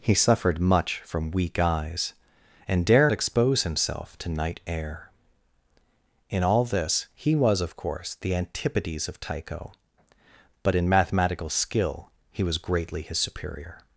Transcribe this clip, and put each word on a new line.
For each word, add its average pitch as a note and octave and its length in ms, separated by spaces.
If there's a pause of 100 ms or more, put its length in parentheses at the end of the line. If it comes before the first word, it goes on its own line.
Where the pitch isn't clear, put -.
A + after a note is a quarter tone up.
He G2+ 140
suffered F#2 440
much F2+ 460
from D#2+ 260
weak F2 280
eyes, E2 540 (540)
and F2+ 180
dare C3 260
expose A#2 520
himself - 540
to - 100
night D#2+ 380
air." D#2 460 (1160)
In F#2 140
all G#2+ 200
this F2+ 500
he D#3 220
was, G#2+ 260
of E2 140
course, D#2+ 400
the F#2 180
antipodes E2 720
of - 120
Tycho, - 520 (920)
but F#2 120
in F2 140
mathematical F2+ 580
skill D#2 640 (220)
he G2 120
was E2 140
greatly E2 440
his - 180
superior. D#2+ 600 (140)